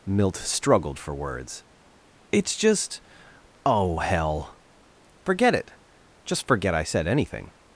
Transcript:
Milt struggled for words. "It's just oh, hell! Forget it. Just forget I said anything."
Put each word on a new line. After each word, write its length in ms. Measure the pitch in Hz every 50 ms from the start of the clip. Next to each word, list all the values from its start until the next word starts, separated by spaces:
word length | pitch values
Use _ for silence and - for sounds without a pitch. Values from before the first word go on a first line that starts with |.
| _
Milt 300 | 98 98 101 101 95 90
struggled 600 | - - - - - - 139 131 101 73 73 67
for 160 | - - - 73
words. 500 | 69 73 69 64 64 65 - - - - _ _ _ _ _ _ _ _ _ _ _ _ _
"It's 240 | - 208 196 - -
just 460 | - 214 220 214 - - - - - - - - - - - - - - - _ _ _
oh, 320 | 139 123 104 95 90 82 80
hell! 600 | - - 95 82 80 78 76 78 76 - - - _ _ _ _ _ _ _ _ _ _ _ _ _
Forget 300 | - 190 185 247 247 190
it. 200 | - - - - - _ _ _ _ _ _ _ _ _
Just 220 | - 180 - -
forget 260 | - 131 101 92 95 82
I 100 | 80 80
said 220 | - - 101 78
anything." 460 | 82 117 151 - - - 53 50 85 _ _ _ _ _